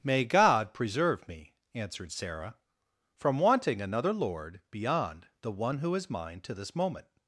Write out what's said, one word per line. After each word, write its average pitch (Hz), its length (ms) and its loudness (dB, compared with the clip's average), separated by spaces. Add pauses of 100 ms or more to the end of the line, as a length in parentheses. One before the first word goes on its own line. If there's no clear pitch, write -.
"May 131 220 2
God 127 480 6
preserve 123 540 -2
me," 80 280 -14 (200)
answered 98 360 -8
Sarah, 82 440 -8 (600)
"from 135 200 2
wanting 170 440 4
another 113 320 0
lord 90 480 -4 (100)
beyond 107 560 -2 (140)
the 117 100 -6
one 117 280 -2
who 170 160 -2
is 190 140 -6
mine 85 320 -8
to 117 140 -8
this 95 180 -10
moment. 175 340 -4 (200)